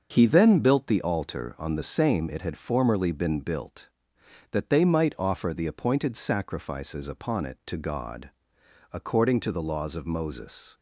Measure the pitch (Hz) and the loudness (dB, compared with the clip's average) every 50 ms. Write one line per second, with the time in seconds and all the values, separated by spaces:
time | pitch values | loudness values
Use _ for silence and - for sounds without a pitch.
0 | _ _ - 123 120 110 104 170 220 226 208 151 107 127 139 135 - - 110 92 | _ _ 6 6 6 8 8 6 8 8 6 6 6 4 4 4 2 0 0 0
1 | - 87 85 80 73 - - 69 60 60 - - 80 80 78 76 76 - - - | 0 -2 -2 -2 -4 -4 -6 -8 -8 -8 -8 -6 -4 -2 -2 -2 -4 -4 0 2
2 | 156 151 117 82 80 78 76 80 87 85 76 - - - 117 127 131 120 110 95 | 2 2 2 2 0 -4 -6 -6 -6 -6 -8 -8 -6 -2 0 2 2 2 2 2
3 | 92 87 80 73 87 82 78 73 69 80 82 71 57 - _ - - _ _ _ | 2 0 0 0 0 0 0 -2 -2 -4 -4 -4 -6 -10 _ -20 -20 _ _ _
4 | _ _ _ _ _ _ - - _ _ - 104 - _ 143 151 180 180 165 160 | _ _ _ _ _ _ -20 -20 _ _ -4 -4 0 _ 4 4 6 4 4 4
5 | 165 156 - - 95 95 92 - - 87 80 85 82 78 - - - 120 131 143 | 2 0 0 -2 -2 -2 -2 -2 -2 -4 -2 -2 -4 -4 -4 -2 -2 0 0 0
6 | - 139 120 - - - 117 101 95 - - 80 - - 73 69 69 - - 76 | -2 -4 -6 -6 -4 -2 -2 -2 -2 -4 -8 -8 -8 -8 -8 -8 -8 -8 -8 -8
7 | 69 71 69 _ - 123 117 101 78 65 64 _ _ - 90 80 76 78 73 69 | -8 -8 -10 _ -6 -4 -4 -4 -4 -6 -8 _ _ -8 -8 -6 -4 -4 -6 -4
8 | 60 57 58 62 65 - _ _ _ _ _ _ _ _ _ _ _ _ - 92 | -6 -8 -10 -12 -16 -18 _ _ _ _ _ _ _ _ _ _ _ _ -14 -12
9 | _ - - 113 117 123 127 117 - 113 82 87 80 80 78 76 76 78 71 85 | _ 0 2 2 4 4 2 0 0 -2 -4 -4 -4 -2 -4 -4 -4 -6 -6 -8
10 | 78 82 82 82 80 76 69 60 53 - - - - - - _ | -4 -4 -4 -2 -4 -6 -6 -10 -14 -14 -16 -16 -18 -18 -20 _